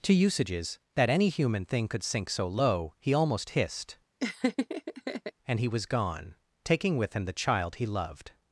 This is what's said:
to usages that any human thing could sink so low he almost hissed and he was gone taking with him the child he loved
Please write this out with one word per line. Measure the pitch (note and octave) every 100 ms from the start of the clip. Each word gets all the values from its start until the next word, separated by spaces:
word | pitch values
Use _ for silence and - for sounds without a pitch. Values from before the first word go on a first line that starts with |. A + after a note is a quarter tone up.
to | -
usages | F#3+ G3 - F#2+ E2+ E2 - _
that | - A#2+
any | D#3 G3+
human | - C3 G#2+
thing | F#2 B2 A2
could | G#2+
sink | - A#2 F#2+
so | - F#2
low | G2+ C3+ F2+ D#2+ _
he | C#3
almost | C#3+ D#3 A2 -
hissed | D3+ G2 - - - _ _ A#3 - B3+ A#3+ - D#4+ - - - C4 - _ -
and | A2+
he | A#2+
was | A2+ -
gone | B2 G2 D#2 E2+ - _ _
taking | - E3 G3 D3
with | G#2
him | A2
the | F#2
child | - - A2 F2 -
he | A2+
loved | G2+ F2 - - _ _